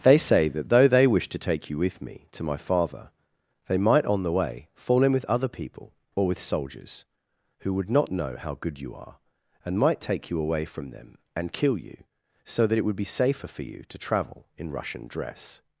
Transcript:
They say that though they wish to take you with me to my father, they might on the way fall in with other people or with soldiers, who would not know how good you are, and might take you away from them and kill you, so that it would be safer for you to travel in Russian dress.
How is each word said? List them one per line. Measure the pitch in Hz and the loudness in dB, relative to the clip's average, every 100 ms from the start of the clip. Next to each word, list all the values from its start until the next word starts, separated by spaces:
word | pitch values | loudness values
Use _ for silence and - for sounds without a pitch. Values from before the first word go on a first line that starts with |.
They | 131 151 | 8 6
say | - 101 78 | 8 4 4
that | 73 76 | -2 2
though | 120 135 | 6 6
they | 127 | 6
wish | 131 101 - | 6 4 0
to | - | -6
take | - 80 - | -2 -2 -2
you | 73 | -2
with | 90 - | -2 -2
me | - - _ | -14 -14 _
to | - | -8
my | 80 73 | -4 -4
father, | - 90 85 55 - _ _ _ _ _ - | 0 2 2 -4 -18 _ _ _ _ _ -2
they | 95 | 2
might | 104 139 | 4 4
on | - 101 | 4 0
the | 87 | 2
way | 90 76 60 - | 0 0 -6 -16
fall | _ - 123 | _ 0 4
in | 135 | 4
with | 135 | 2
other | - 120 127 | 0 -2 -2
people | - 73 - - _ _ | -6 -10 -12 -20 _ _
or | - | -2
with | 95 90 | 0 0
soldiers, | - 80 67 57 50 - - _ _ _ _ _ | -2 -4 -4 -12 -14 -16 -18 _ _ _ _ _
who | 101 | -4
would | 95 92 | -2 2
not | 131 - | 0 2
know | 92 69 64 | -2 -4 -4
how | 78 | -8
good | 69 85 69 | -4 -6 -6
you | 65 | -10
are, | 50 55 - _ _ _ _ | -12 -16 -18 _ _ _ _
and | 92 95 | -4 2
might | 143 - | 2 0
take | - 95 - | -2 -4 -2
you | 82 | -4
away | 78 80 | -2 -2
from | 80 - 69 | -4 -8 -12
them | 55 57 - _ | -14 -18 -20 _
and | - 87 | -8 -6
kill | - 143 101 | -2 0 0
you, | 55 - _ _ _ _ | -6 -18 _ _ _ _
so | - - | -6 0
that | 110 113 | 2 2
it | |
would | 104 | 0
be | 98 101 - | -2 -4 0
safer | 131 139 - | 0 0 -8
for | - | -10
you | 65 - - | -10 -12 -14
to | - | -12
travel | - 104 87 - _ - | -2 0 0 -10 _ -10
in | 82 | -6
Russian | 69 - - | -6 -8 -12
dress. | 58 78 62 - - - _ _ | -8 -6 -6 -8 -14 -14 _ _